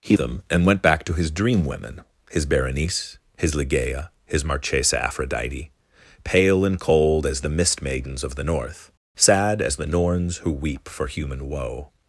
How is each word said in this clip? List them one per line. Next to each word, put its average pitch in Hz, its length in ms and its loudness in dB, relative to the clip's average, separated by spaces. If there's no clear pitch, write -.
He 107 160 4
them 65 340 -2
and 87 160 2
went 98 160 4
back 78 240 4
to 85 80 -4
his 80 160 0
dream 98 360 0
women, 58 380 -8
his 78 140 -2
Berenice, 71 720 -2
his 80 160 0
Ligeia, 69 560 -2
his 73 200 -2
Marchesa 67 520 0
Aphrodite, 62 760 -6
pale 95 420 4
and 95 140 0
cold 78 480 4
as 69 140 -2
the 76 80 -4
mist 82 340 0
maidens 65 400 -6
of 65 140 -8
the 73 80 -8
North, 76 480 -4
sad 104 480 4
as - 140 -2
the 78 100 -6
Norns 87 520 0
who 82 120 -2
weep 73 360 -4
for - 200 -6
human 67 420 -8
woe. 67 400 -8